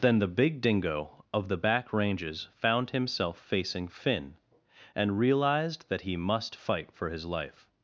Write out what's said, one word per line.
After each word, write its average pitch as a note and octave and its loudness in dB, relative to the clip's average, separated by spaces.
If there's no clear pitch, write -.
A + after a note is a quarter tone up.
Then A#2+ 6
the G2 2
big C#3+ 2
dingo F2+ 0
of G2+ -2
the F#2+ -2
back A#2 0
ranges F#2+ -2
found A#2+ 0
himself B2 -2
facing F2+ -4
Finn, D#2+ -4
and G2+ 2
realized C#3+ 2
that F#2 -2
he F#2 -2
must G2+ -2
fight E2+ -4
for - -6
his E2 -6
life. E2+ -8